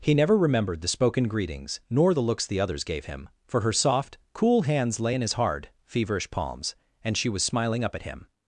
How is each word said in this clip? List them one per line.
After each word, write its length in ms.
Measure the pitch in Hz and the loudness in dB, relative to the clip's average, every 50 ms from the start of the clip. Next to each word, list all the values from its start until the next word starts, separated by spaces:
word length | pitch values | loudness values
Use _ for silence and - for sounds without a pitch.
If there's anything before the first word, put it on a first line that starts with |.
He 140 | - 151 151 | 2 4 4
never 200 | 143 151 160 220 | 4 6 4 4
remembered 460 | 208 175 151 127 113 107 98 87 80 | 4 6 4 4 2 2 0 -4 -4
the 60 | 87 | -4
spoken 400 | 87 - - 131 120 - 135 127 | -6 0 2 2 2 2 2 0
greetings 520 | 110 110 110 95 78 73 67 67 - - - _ | 0 0 -2 -2 -2 -6 -10 -10 -12 -12 -12 _
nor 280 | _ 117 135 165 185 180 | _ 2 4 4 4 4
the 60 | 143 | 2
looks 260 | 117 113 113 - - | 2 0 0 -2 -2
the 120 | - 104 92 | -2 0 0
others 240 | 98 92 78 71 - | 0 0 -2 -6 -4
gave 220 | - 82 73 - | -6 -6 -6 -6
him, 240 | - 71 67 67 - _ _ _ | -8 -10 -10 -12 -16 _ _ _
for 160 | _ - 120 | _ -2 0
her 100 | 101 113 | 0 2
soft, 460 | 110 - - 147 127 131 139 - - - _ _ _ | 0 2 2 2 2 2 -2 -6 -14 -20 _ _ _
cool 300 | - 214 233 240 233 165 | 0 2 4 4 4 2
hands 360 | 131 151 143 123 117 107 - | 2 0 0 0 0 -2 -2
lay 160 | 113 117 120 | -2 -2 -2
in 80 | 131 | -2
his 120 | 120 101 - | -2 -2 -2
hard, 340 | - 120 98 76 69 - - _ _ _ | 0 0 0 -2 -4 -8 -16 _ _ _
feverish 460 | _ - 123 110 95 104 90 - - | _ -2 -2 -2 0 -2 -4 -4 -4
palms, 420 | - 98 80 65 62 64 - - - _ _ _ _ _ - | -6 -6 -6 -6 -8 -8 -10 -10 -10 _ _ _ _ _ -6
and 140 | 113 107 | -4 -4
she 100 | - - | -2 -2
was 160 | 127 101 92 - | -2 -2 -2 -4
smiling 400 | - - 120 113 117 113 120 117 | -2 -2 -2 -2 -2 -2 -2 -4
up 120 | - - | -4 -6
at 80 | - - | -8 -12
him. 260 | - 67 62 - _ _ _ _ | -12 -14 -14 -18 _ _ _ _